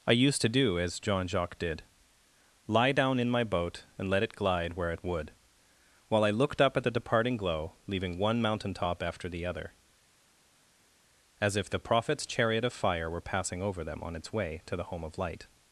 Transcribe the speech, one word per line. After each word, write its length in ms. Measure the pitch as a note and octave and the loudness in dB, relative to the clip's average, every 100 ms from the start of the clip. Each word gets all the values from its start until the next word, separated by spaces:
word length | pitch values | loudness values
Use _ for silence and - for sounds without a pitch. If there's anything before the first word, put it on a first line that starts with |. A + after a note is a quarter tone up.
| - | 4
I 60 | |
used 280 | A#2+ C#3 - | 6 6 4
to 80 | A2+ | 2
do 300 | B2+ B2+ F2 | 4 2 2
as 200 | F2 - | 0 -2
Jean 280 | - G2 F2+ | -2 0 0
Jacques 320 | F#2+ F2 - | -2 -2 -4
did 240 | F2 D2+ - _ _ _ _ _ _ _ | -4 -4 -10 _ _ _ _ _ _ _
lie 260 | - A2 C3 | 2 4 6
down 280 | C#3+ C3 C3 | 4 2 2
in 100 | A#2+ | 2
my 140 | B2 | 2
boat 420 | A2+ F#2 E2+ - - - | 2 0 0 -4 -16 -6
and 120 | G2 | 0
let 140 | G2 | 2
it 120 | G2 | 0
glide 400 | - G2 F2+ E2+ | 0 0 2 -2
where 180 | F2+ E2+ | -4 -4
it 100 | E2+ | -4
would, 300 | F2+ E2+ D2+ - _ _ _ _ _ _ _ | -4 -4 -6 -14 _ _ _ _ _ _ _
while 160 | A2 | 2
I 80 | G#2 | 4
looked 300 | G#2+ D3 - | 2 0 4
up 160 | C3+ - | 2 2
at 80 | |
the 80 | B2 | -2
departing 480 | A2 - A#2 A#2+ A#2+ | -4 0 2 2 0
glow 340 | F#2 D#2+ D#2 - - | -2 -2 -6 -10 -6
leaving 320 | F#2+ F#2 F2 | -4 -2 0
one 240 | G#2 A#2 | 0 2
mountain 320 | A2+ G#2+ G2+ | 0 0 -4
top 260 | F2+ F2+ F2 | -4 -4 -2
after 260 | E2+ - F2+ | -6 -6 -8
the 200 | F2 F2 | -6 -6
other, 260 | D#2+ D#2+ _ _ _ _ _ _ _ _ _ _ _ _ _ _ _ _ _ | -6 -10 _ _ _ _ _ _ _ _ _ _ _ _ _ _ _ _ _
as 160 | G#2 G#2 | 0 0
if 140 | F#2+ | -2
the 80 | F#2+ | -6
prophet's 480 | - A#2 - D3 - | 2 2 2 -4 -4
chariot 360 | - A#2 A2+ | 0 2 2
of 120 | A#2+ | 0
fire 340 | - G2+ F2 E2 | 0 0 0 -2
were 140 | E2+ | -6
passing 400 | - G2 F2 F2+ | -2 -4 -2 -4
over 200 | G2+ E2+ | -4 -4
them 200 | D#2 D2+ | -8 -8
on 120 | E2+ | -8
its 180 | E2 - | -10 -6
way 280 | A2 F2 D#2 - | -4 -4 -6 -8
to 100 | F2+ | -8
the 140 | E2+ | -6
home 120 | F2 | -8
of 140 | D#2+ - | -8 -6
light. 300 | F2 E2+ - _ _ | -6 -6 -16 _ _